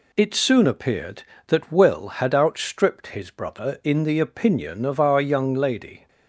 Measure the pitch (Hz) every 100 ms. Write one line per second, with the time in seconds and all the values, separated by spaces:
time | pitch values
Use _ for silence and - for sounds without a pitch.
0 | _ - 208 - 240 262 165 107 - 98
1 | 82 104 - - _ 160 - 170 180 80
2 | 98 - 127 139 156 - - - 196 -
3 | - 104 92 - 90 - 123 139 151 147
4 | 156 156 156 - 233 139 78 90 127 139
5 | 147 143 143 139 135 131 139 110 - -
6 | _ _